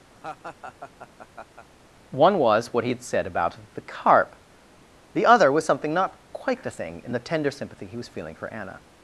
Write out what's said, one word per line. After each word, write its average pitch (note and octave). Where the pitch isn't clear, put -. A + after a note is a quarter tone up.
One E3+
was A#2
what A#2
he B2
had B2
said F#2
about F2
the -
carp, -
the D#3
other G3
was D#3
something D3+
not F3+
"quite -
the -
thing" E2+
in B2+
the A#2
tender D3+
sympathy G#2
he F#2+
was A#2+
feeling D#2+
for -
Anna. G2+